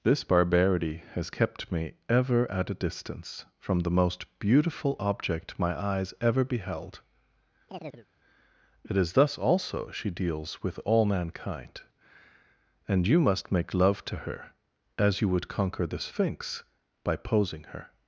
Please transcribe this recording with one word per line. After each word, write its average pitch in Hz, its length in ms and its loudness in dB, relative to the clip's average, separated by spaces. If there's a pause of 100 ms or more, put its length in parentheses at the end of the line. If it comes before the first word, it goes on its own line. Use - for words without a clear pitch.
This 131 200 2
barbarity 87 800 4 (120)
has 85 140 -2
kept - 440 -2
me 82 220 -4 (140)
ever 123 400 2
at 95 220 -2
a 95 40 -4
distance - 720 -8 (120)
from 90 220 0
the 85 100 0
most 90 360 2 (120)
beautiful 139 640 2
object 101 580 -4
my 87 180 0
eyes 95 440 -4
ever 117 240 2
beheld. 95 560 -6 (1900)
It 98 80 -2
is 90 180 2
thus 139 220 4
also 98 540 -2
she - 220 -6
deals 80 500 -4
with 92 240 -4
all 110 200 4
mankind, 87 760 -4 (1040)
and 92 200 2
you 156 120 6
must 101 300 2
make 87 240 0
love 95 300 4
to - 140 -8
her, - 340 -10 (440)
as 101 260 2
you 104 60 2
would 90 200 0
conquer 92 400 -2
the 85 100 -6
sphinx, - 640 -4 (400)
by 82 140 0
posing 92 540 -2
her. - 200 -14 (180)